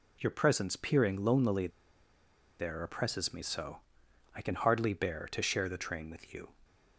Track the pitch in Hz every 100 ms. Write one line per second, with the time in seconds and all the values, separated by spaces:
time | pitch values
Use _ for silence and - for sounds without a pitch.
0 | _ - 120 - 151 131 95 - - 147
1 | 104 95 104 135 117 98 90 _ _ _
2 | _ _ _ _ _ - 85 80 85 -
3 | 85 - 85 85 85 - 73 - _ -
4 | - _ _ - 104 95 113 113 113 98
5 | 95 78 87 - - 107 92 90 - 82
6 | 78 82 - - - - - _ _